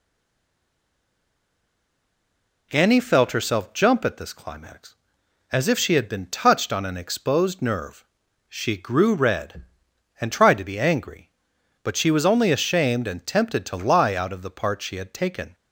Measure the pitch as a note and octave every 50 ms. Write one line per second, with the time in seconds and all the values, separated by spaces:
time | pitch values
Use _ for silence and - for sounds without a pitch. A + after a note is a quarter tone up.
0 | _ _ _ _ _ _ _ _ _ _ _ _ _ _ _ _ _ _ _ _
1 | _ _ _ _ _ _ _ _ _ _ _ _ _ _ _ _ _ _ _ _
2 | _ _ _ _ _ _ _ _ _ _ _ _ _ _ - C#3 E3+ G#3 B3 B3
3 | - - F3 C3+ B2 - - A#2 - - B2 A2 F#2+ - _ - F#3+ A#3 C4 A3+
4 | - A#2 - - E2 - - - - - D2+ D2+ D#2 - - - _ - _ _
5 | _ _ _ _ _ _ _ _ _ _ - C3 C3 F#3+ B3 - - - F3 C#3+
6 | A2+ - A2 G2 F#2 - - - - - A#3 - - - A2+ G2 G2 F#2+ F2+ F2+
7 | E2+ - - - _ C3+ C3+ D#3+ F#3 F#3+ F#3 F#3+ - A#2+ G#2+ F2 D2 C#2 - -
8 | _ _ _ _ _ _ _ _ _ _ - - - A#2+ G#2+ F2+ - - A#2 C#3+
9 | G3 A3+ A3 D#3 C3 A#2 G2+ D#2+ C#2+ - - C#2+ - _ _ _ _ _ _ _
10 | _ _ _ _ - A2+ - - A3 G#3+ C#3+ G2+ F#2+ G2+ G2 G2+ B2 E3 E3+ B2
11 | - - - - _ _ _ _ _ _ _ _ _ _ _ _ _ A#2 - -
12 | - E3 D#3 D3+ C#3+ F3+ A3 A#3+ A#3 G3 C#3 - - - - F3 D3+ B2 A#2+ B2
13 | A#2+ G#2 F2 F2 _ - - G3 A#3 A3+ - A#2+ F#2 - - F2+ F2+ A2+ E3 F3+
14 | D3 A2 G2 F2+ F#2 F#2 F#2+ F#2 F#2 F#2 _ - - G#2 G#2 - - - G2 F#2
15 | F#2+ F#2+ - - F3+ F#3 F3+ - D#2+ D#2+ F2+ _ _ _